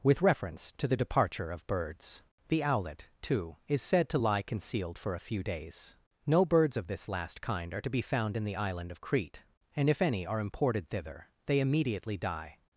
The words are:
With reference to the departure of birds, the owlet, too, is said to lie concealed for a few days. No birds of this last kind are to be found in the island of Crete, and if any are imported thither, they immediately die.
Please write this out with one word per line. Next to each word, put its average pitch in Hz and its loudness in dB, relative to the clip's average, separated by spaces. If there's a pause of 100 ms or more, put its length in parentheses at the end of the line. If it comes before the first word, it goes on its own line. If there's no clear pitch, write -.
With 139 4
reference 98 2
to - -2
the 120 4
departure 101 2
of 87 -8
birds, - -4 (240)
the 160 2
owlet, 107 -2 (160)
too, 87 -2 (100)
is 147 2
said 175 4
to - 0
lie 107 2
concealed 95 -4
for 98 -4
a 87 -8
few 101 -4
days. 82 -6 (320)
No 170 4
birds 160 4
of 98 -2
this 95 -4
last 90 -6
kind 85 -4
are 104 -6
to 127 -4
be 120 0
found 110 0
in 107 0
the 101 -2
island 87 -4
of - -12
Crete, - -2 (340)
and 147 4
if 147 2
any 120 2
are 104 -2
imported 107 0
thither, 78 -8 (160)
they 143 2
immediately 127 0
die. 82 -6 (180)